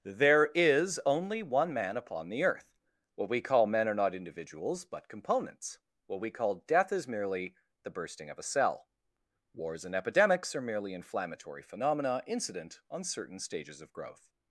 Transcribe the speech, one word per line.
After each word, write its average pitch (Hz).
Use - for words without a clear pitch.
There 143
is 165
only 190
One 147
Man 104
upon 85
the 123
earth; -
what 101
we 120
call 117
men 110
are 107
not 98
individuals 87
but -
components; -
what 98
we 107
call, 101
death 185
is 175
merely 95
the 101
bursting 82
of 71
a 85
cell; 113
wars 82
and 90
epidemics 170
are 143
merely 104
inflammatory 85
phenomena 131
incident 90
on 170
certain 92
stages 73
of 76
growth. -